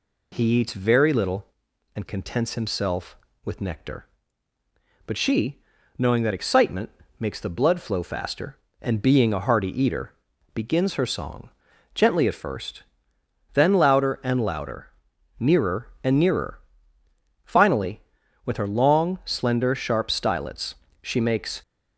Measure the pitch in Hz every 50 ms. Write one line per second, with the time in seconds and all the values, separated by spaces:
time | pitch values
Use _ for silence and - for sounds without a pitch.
0 | _ _ _ _ _ _ - - 117 113 117 120 117 - - 98 95 110 117 131
1 | 147 156 147 120 98 92 92 101 - _ _ _ _ _ _ _ _ _ _ 110
2 | 98 - - 98 92 - - 123 117 - - 120 113 101 - - 101 95 90 92
3 | - - - _ _ _ _ _ _ 101 101 - 101 92 82 - _ - - -
4 | - _ _ _ _ _ _ _ _ _ _ _ _ _ _ _ _ _ _ _
5 | _ - 110 - - - 277 208 107 143 143 _ _ _ _ _ _ _ _ -
6 | 123 123 120 117 113 110 101 90 - - - 262 254 - - 90 - - _ _
7 | - _ _ _ 113 107 - - - 101 85 101 131 160 185 175 - - 104 90
8 | 87 - - - - - - - 101 - - _ _ _ _ _ - - 113 107
9 | - 127 143 139 117 113 104 95 95 131 120 110 95 95 - - 135 120 80 65
10 | 69 - _ _ _ _ _ _ _ _ _ - 110 - 156 170 185 196 - -
11 | 131 - - - 78 76 - - - - _ _ _ _ _ _ _ _ _ -
12 | 208 226 170 175 135 101 - - - 73 67 - - - - - - _ _ _
13 | _ _ _ _ _ _ _ _ _ _ - 139 151 185 202 185 156 139 135 135
14 | 135 135 135 - - 127 127 127 113 98 80 76 71 71 53 50 - - _ _
15 | _ _ _ _ _ _ _ - 113 135 175 170 110 90 90 110 120 - - -
16 | - 131 135 143 165 185 156 92 62 - - - _ _ _ _ _ _ _ _
17 | _ _ _ _ _ _ _ _ _ - - 175 202 208 147 107 98 90 - -
18 | _ _ _ _ _ _ _ _ _ - 113 - 104 101 101 113 127 143 147 156
19 | 165 175 185 180 - - - - - 120 120 120 127 127 135 - - - 117 110
20 | 110 - - - - 110 92 78 71 64 - - - - - _ _ _ _ _
21 | _ - - 123 113 117 113 107 - - - - _ _ _ _ _ _ _